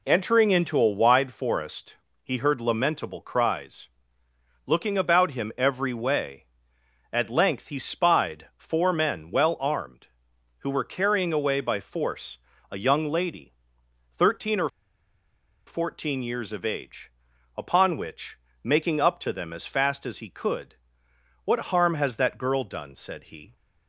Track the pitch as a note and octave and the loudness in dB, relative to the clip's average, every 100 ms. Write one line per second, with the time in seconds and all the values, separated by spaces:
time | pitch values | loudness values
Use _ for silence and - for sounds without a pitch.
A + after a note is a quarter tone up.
0 | - F3 F3+ A3+ G#3+ F3+ E3+ D3 A2+ G2+ | 2 0 4 4 6 4 2 4 2 6
1 | A2+ B2+ C3+ - B2 F#2+ D2+ - - - | 6 6 2 -4 0 0 -2 -10 -18 -20
2 | _ _ - B2+ C#3+ C#3 A#2 A2+ C#3 D3+ | _ _ -6 0 0 0 0 0 0 -2
3 | G#2+ E2+ - B2+ A#2 F2 C#2 - - _ | -8 -10 -2 2 2 0 -8 -18 -20 _
4 | _ _ _ _ _ _ - E3 G#3+ G3 | _ _ _ _ _ _ -2 -2 0 -2
5 | F3 F3 F#3 B2+ G#2+ - C3+ B2+ C3 A#2 | 4 4 4 -2 -6 0 0 2 -6 -2
6 | B2 C#3+ D2+ C2+ _ _ _ _ _ _ | 0 0 -2 -10 _ _ _ _ _ _
7 | _ A#2 A2+ B2+ F#3+ B2+ - C#3 - - | _ -4 0 2 2 0 -8 -8 -8 0
8 | F3 D#3+ F#2 D#2 - _ - D#3+ F3+ E3 | 4 4 2 -6 -18 _ -4 0 2 2
9 | D#3 F2 D#2+ A2+ D#3+ - C3+ C#3 C2+ - | 0 -2 -2 2 2 0 -2 -2 -6 -16
10 | - _ _ _ _ _ C#3 C3+ A#2+ - | -20 _ _ _ _ _ -2 -2 -4 -2
11 | G3+ G3+ F3 D#3 C#3 C#3 C3 G#2 - E3+ | 0 0 0 0 0 0 -2 -4 -4 -4
12 | C3 - - - _ _ _ G2+ A2+ D3 | -4 -4 -12 -14 _ _ _ -2 2 2
13 | D3+ D#3+ F3+ B2 - _ _ _ _ _ | 0 -2 -4 -8 -20 _ _ _ _ _
14 | _ _ F3+ A3 G#3+ G#3 D#3 _ _ _ | _ _ 2 2 -4 -2 -2 _ _ _
15 | _ _ _ _ _ _ - - E3 - | _ _ _ _ _ _ -12 -6 -6 -4
16 | D#3 C3+ A#2+ A#2+ G2+ G2+ G#2+ F#2 B1 - | -4 -4 -4 -6 -6 -4 -4 -6 -10 -18
17 | - _ _ _ _ - - F3+ F#3+ C#3 | -20 _ _ _ _ -12 0 2 2 0
18 | E2+ - - - _ _ A2+ D#3 E3 D3+ | -6 -8 -16 -16 _ _ 0 2 2 2
19 | D#3 - B2+ F#2 E2+ E2 - C#3 C#3 C#3 | 2 0 -6 -4 -6 -8 -4 0 0 -2
20 | B2+ G#2 G#2+ - G#3+ G#2+ C#2 _ _ _ | -8 -10 -12 -6 -4 -4 -8 _ _ _
21 | _ _ _ _ - A#3 - F3+ F3 D#3 | _ _ _ _ -2 -2 2 2 2 2
22 | C#3 A#2 B2+ G#2+ C3 C3+ G2+ F2 C#2+ C#2 | -2 0 -2 0 -2 0 -2 -8 -10 -12
23 | - D#2+ - D#2 F2+ A#2+ _ _ | -12 -12 -14 -20 -20 _ _ _